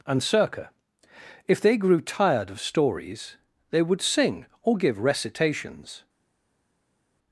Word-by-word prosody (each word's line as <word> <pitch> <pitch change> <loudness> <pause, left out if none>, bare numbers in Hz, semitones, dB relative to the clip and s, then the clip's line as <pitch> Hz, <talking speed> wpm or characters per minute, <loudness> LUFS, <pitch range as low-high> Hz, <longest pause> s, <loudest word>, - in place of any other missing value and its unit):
And 135 -2 0
circa. 220 - 0 0.8
If 185 - +3
they 215 +4 +4
grew 185 -5 +4
tired - - 0
of - - -13
stories, - - -3 0.3
they 160 +2 +3
would 185 +2 -1
sing 290 -7 +1 0.2
or 230 0 +2
give 125 - 0
recitations. 145 +4 -3
185 Hz, 115 wpm, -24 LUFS, 150-215 Hz, 0.8 s, they